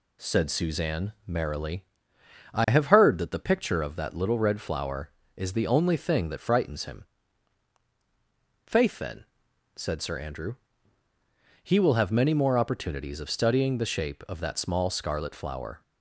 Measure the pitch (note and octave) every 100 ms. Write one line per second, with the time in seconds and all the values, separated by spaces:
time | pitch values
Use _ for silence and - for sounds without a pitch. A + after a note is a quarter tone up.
0 | _ _ - G2+ D#2 - E2 D#2 D#2+ D#2+
1 | G2 - - F2 D#2 D2 D#2 F2+ _ _
2 | _ _ - - - - G#2+ C3+ C#3+ G#3+
3 | F#3 E2+ E2+ E2 - F#3+ - E2+ D2+ E2
4 | D#2 E2 F#2+ A#2 G#2+ G#2 - D2 C#2 C#2
5 | - _ _ - F#2+ G#2+ F#2 C3 F3 E3
6 | - C#3+ D#2+ D2 - B2+ - D2 - -
7 | - _ _ _ _ _ _ _ _ _
8 | _ _ _ _ _ _ _ A3+ B3 -
9 | A#1+ A1 - _ _ _ _ - - D#2+
10 | - C#2+ D2+ D2 E2+ C3 _ _ _ _
11 | _ _ _ _ _ _ - G3 F3+ A2+
12 | G2 A2+ C#3 D#3 C3+ B2 A#2 B2+ F2+ C#2+
13 | C#2 D2 - - A#2 B2+ C3+ B2 A2+ -
14 | D2+ C#2+ - E2+ D#2+ - - F2+ F2+ -
15 | D#2 D2+ D2 - D2+ C2 A1+ - _ _